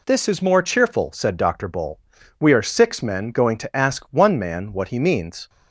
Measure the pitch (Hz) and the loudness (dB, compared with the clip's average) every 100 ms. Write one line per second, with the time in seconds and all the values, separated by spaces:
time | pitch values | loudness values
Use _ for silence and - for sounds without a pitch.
0 | - 262 - 180 185 185 180 247 240 - | 0 0 0 0 2 2 2 0 2 0
1 | 76 - 110 87 92 82 98 87 76 - | -4 -2 -4 0 -2 0 -8 -6 -8 -10
2 | _ _ _ _ 156 123 - - 233 - | _ _ _ _ 4 4 2 2 2 2
3 | 117 95 110 117 120 110 - 139 135 - | -6 -4 -4 0 0 0 -6 -2 -2 -2
4 | - 135 208 156 90 85 101 98 92 123 | -6 2 2 2 -2 -6 -6 -6 -6 -2
5 | 165 131 82 - - _ _ | 0 0 -4 -14 -20 _ _